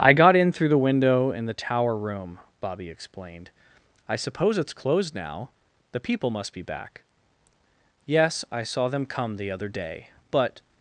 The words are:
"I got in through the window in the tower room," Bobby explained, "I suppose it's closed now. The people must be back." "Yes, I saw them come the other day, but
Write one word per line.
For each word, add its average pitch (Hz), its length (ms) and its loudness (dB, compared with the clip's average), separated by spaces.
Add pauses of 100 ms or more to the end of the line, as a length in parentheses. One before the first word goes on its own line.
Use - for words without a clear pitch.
"I 135 100 8
got 165 220 8
in 180 160 6
through 160 180 0
the 147 100 6
window 131 520 4
in 113 140 -6
the 113 80 -4
tower 120 420 -2
room," 101 440 -6 (200)
Bobby 92 300 -8
explained, 87 600 -16 (580)
"I 110 60 0
suppose 208 420 -2
it's 165 160 -4
closed 156 400 -2
now. 85 380 -10 (400)
The - 80 -6
people 175 320 -4
must 104 220 -6
be 92 100 -12
back." - 400 -12 (1000)
"Yes, 160 440 0
I 117 140 -4
saw 127 240 -2
them 139 180 -2
come 117 320 -6
the 98 140 -6
other 95 160 -6
day, 87 440 -10 (180)
but 131 320 -2 (200)